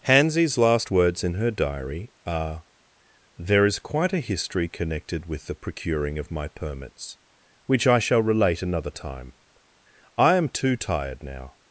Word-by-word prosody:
Hansie's 155 +2 +5
last 115 -3 +4
words 90 -1 +3
in 90 -1 -1
her 115 +4 0
diary 70 - -5
are: 80 -1 -5 0.7
"There 100 +4 +4
is 105 - +1
quite 175 +6 -1
a 180 - +1
history 90 - -3
connected 80 0 -6
with 80 -3 -8
the - - -7
procuring 75 -2 -4
of 75 - -8
my 75 -3 -5
permits, 70 -4 -11 0.5
which 130 -1 +2
I 125 -2 +7
shall 115 +1 +3
relate 105 -6 +2
another 90 -4 -3
time. 65 -2 -12 0.8
I 180 - +6
am 170 -5 +2
too 130 0 0
tired 70 - -4
now. 65 -2 -13
90 Hz, 155 wpm, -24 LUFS, 75-115 Hz, 0.8 s, I